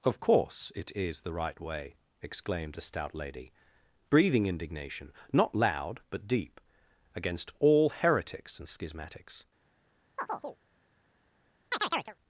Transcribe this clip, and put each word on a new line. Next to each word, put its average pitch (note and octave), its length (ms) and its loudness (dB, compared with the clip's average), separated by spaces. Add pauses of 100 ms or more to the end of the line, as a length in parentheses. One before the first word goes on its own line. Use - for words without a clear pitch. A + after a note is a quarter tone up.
"Of - 160 2
course, - 560 4
it - 200 -6
is F2+ 260 -2
the F2 100 -6
right E2 280 -4
way," D2+ 360 -8 (260)
exclaimed E2 560 -4
a - 40 -6
stout - 320 -6
lady, C2+ 380 -8 (580)
breathing C#3+ 380 6
indignation, D2+ 640 -6 (200)
not - 240 4
loud F#2 540 0
but - 180 -8
deep, A2 320 -2 (560)
against F2 440 -4
all D3+ 300 8
heretics - 720 -2
and - 80 -10
schismatics. - 760 -10 (2750)